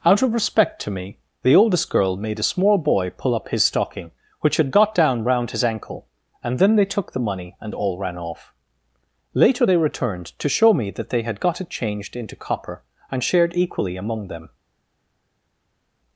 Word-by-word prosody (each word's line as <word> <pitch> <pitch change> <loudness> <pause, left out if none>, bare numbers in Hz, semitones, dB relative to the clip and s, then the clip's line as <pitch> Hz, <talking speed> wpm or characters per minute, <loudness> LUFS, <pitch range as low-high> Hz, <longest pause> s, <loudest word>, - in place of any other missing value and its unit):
Out 195 +7 +5
of 250 -3 +2
respect 225 -2 +1
to 105 - -5
me 95 0 -8 0.2
the 130 - +6
oldest 195 -6 +4
girl 95 -1 +1
made 105 +1 -5
a 105 - +1
small 200 +2 +3
boy 95 - 0
pull - - -2
up - - -6
his - - +2
stocking, 85 - -1 0.3
which 150 0 +1
had 145 -4 +1
got 215 +1 +4
down 130 -9 +3
round 125 0 0
his - - -1
ankle, 115 -3 -4 0.4
and 125 +1 -2
then 200 +7 +5
they 205 -2 +5
took 200 -1 -4
the - - -3
money 95 -6 -4
and 110 - -7
all 95 -3 -2
ran 90 -3 -5
off. 85 -1 -9 0.8
Later 245 -1 +4
they 185 -6 +5
returned 125 - -2
to 145 - -2
show 225 +9 +5
me 110 - -2
that 115 +2 -8
they 120 -2 0
had 110 -3 -5
got 175 0 -1
it 180 - -8
changed 105 - -5
into 120 -4 -8
copper - - -6 0.3
and 130 -2 -2
shared 170 -1 +2
equally 100 - -1
among 105 +1 -5
them. 85 -2 -10
125 Hz, 195 wpm, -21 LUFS, -, 0.8 s, the